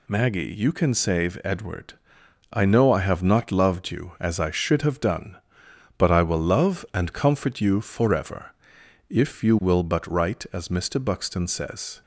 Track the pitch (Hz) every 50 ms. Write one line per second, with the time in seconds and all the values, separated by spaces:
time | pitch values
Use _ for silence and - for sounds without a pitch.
0 | _ - 101 104 120 127 98 90 73 - 87 101 107 143 160 - 165 143 120 -
1 | - 107 92 85 87 87 87 - - 95 98 90 107 90 85 - - - - _
2 | _ _ _ _ _ _ _ _ _ _ - 110 98 98 104 120 135 135 110 98
3 | 92 95 92 85 90 92 104 117 - - 98 92 92 95 90 90 - - - 73
4 | 80 87 - _ - 87 80 85 82 80 - - - - 156 143 - 151 131 -
5 | - 104 85 78 82 - - - _ _ _ _ _ - - _ _ _ _ _
6 | 95 85 87 85 85 80 85 80 80 85 92 120 170 196 185 - - - - 98
7 | 87 85 - - - 139 147 - - 139 - - 107 98 98 101 110 - - -
8 | 117 110 95 69 67 - - - - - _ _ _ _ - - - - _ _
9 | _ _ - 113 139 - - - - 110 113 107 95 92 90 90 87 82 87 82
10 | - 82 85 87 85 87 - _ - - - 90 82 - 87 90 87 - - 139
11 | 131 113 92 - - - - 92 87 87 - - 73 - - - - - - -
12 | _